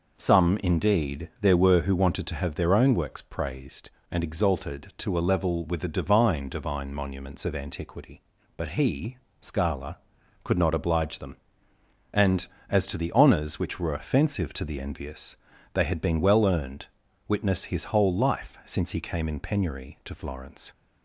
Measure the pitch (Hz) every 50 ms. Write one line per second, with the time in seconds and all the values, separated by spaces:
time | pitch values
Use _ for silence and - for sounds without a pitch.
0 | _ _ _ - - - 117 95 87 87 95 107 - 87 87 80 104 107 101 85
1 | 76 69 71 73 82 - _ _ 101 98 92 87 92 92 90 87 78 95 98 87
2 | 95 90 - - 85 - - 73 92 85 76 - 87 85 95 107 127 139 120 90
3 | 78 69 - - - _ - - 76 67 65 67 67 69 - - - - _ _
4 | _ _ 90 87 82 78 78 80 104 98 95 82 - 82 71 71 - - _ -
5 | - 104 90 85 85 90 95 90 92 90 87 85 80 78 87 80 - 85 78 95
6 | 80 98 104 110 120 110 85 71 69 67 67 78 73 80 73 69 69 69 69 71
7 | 71 69 67 69 69 67 67 - - 80 73 71 71 73 - - 82 - - 82
8 | 76 - 73 - _ _ _ _ _ _ _ - 82 76 78 113 147 117 73 69
9 | 78 120 127 _ _ _ _ _ - - - 104 90 85 73 67 69 71 87 _
10 | _ _ _ _ _ _ _ _ _ - 98 90 87 80 80 76 76 85 82 82
11 | 80 78 - - 76 67 - _ _ _ _ _ _ _ _ _ _ _ _ _
12 | _ _ - 104 104 95 92 90 - - _ _ _ - 101 98 - - - 82
13 | 85 85 - 117 147 147 101 76 76 78 - - 92 80 - - 87 80 73 71
14 | - - - 135 156 151 - - 87 73 - - 78 73 76 67 67 71 71 -
15 | 71 71 76 - - - - _ _ _ - - - _ _ - 85 73 92 80
16 | - 90 80 80 80 98 104 113 110 98 90 80 69 65 69 71 - _ _ _
17 | _ _ _ _ _ - 104 - - 98 95 - - - 92 85 - - - 107
18 | 104 95 90 95 123 139 76 - - - - - - - - - 85 - - 82
19 | - - - 82 80 78 76 73 - - 101 101 95 82 67 67 65 69 78 _
20 | _ - 90 - - 73 67 65 65 69 - - - - _ _ _ _ _ _